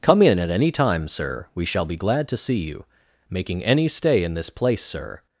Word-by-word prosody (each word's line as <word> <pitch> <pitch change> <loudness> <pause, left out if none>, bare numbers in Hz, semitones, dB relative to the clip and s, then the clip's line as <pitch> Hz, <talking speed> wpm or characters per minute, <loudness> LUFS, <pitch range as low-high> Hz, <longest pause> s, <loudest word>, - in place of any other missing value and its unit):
"Come 205 - +6
in 100 - +7
at 85 -1 -2
any 145 - +2
time, 85 - +1
sir; - - -5
we 85 - -3
shall 85 -1 0
be 85 - -6
glad 115 - -1
to 125 - -3
see 125 0 0
you. 80 -4 -9 0.4
Making 90 -1 -5
any 145 +7 +4
stay 155 - +3
in 85 -1 -4
this 80 0 -4
place, 120 -4 -1
sir - - -7
95 Hz, 220 wpm, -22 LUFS, 85-135 Hz, 0.4 s, in